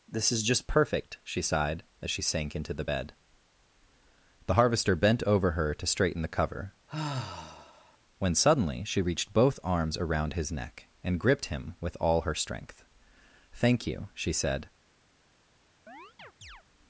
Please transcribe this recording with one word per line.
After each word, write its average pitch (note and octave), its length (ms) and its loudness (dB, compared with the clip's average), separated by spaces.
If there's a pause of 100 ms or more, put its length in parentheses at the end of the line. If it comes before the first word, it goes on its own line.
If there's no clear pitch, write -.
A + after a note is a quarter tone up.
"This A2 220 0
is A2+ 100 0
just A#2 240 0
perfect!" - 580 0
she - 200 -6
sighed, D#2 400 0 (180)
as - 80 -6
she - 140 -4
sank D2+ 320 -4
into D#2 180 -4
the D2 120 -4
bed. C#2 320 -4 (1300)
The F#2 80 2
Harvester A#2 400 4
bent G#2 300 4
over G2 280 4
her D#2+ 220 0
to - 120 -8
straighten E2 360 0
the D#2+ 60 -4
cover, - 440 -2 (1500)
when F2+ 160 2
suddenly G2+ 500 2
she - 180 -2
reached E2+ 300 -2
both C3 300 4
arms E2+ 360 0
around D#2 340 0
his D#2 180 -2
neck, C2+ 380 -10 (160)
and F2+ 160 0
gripped C3 260 2
him D#2+ 340 -8
with E2+ 200 -4
all E2 220 2
her D#2 120 -2
strength. - 500 -8 (680)
"Thank A#2+ 340 2
you!" - 280 -6
she - 180 -2
said. D2 380 -2 (2250)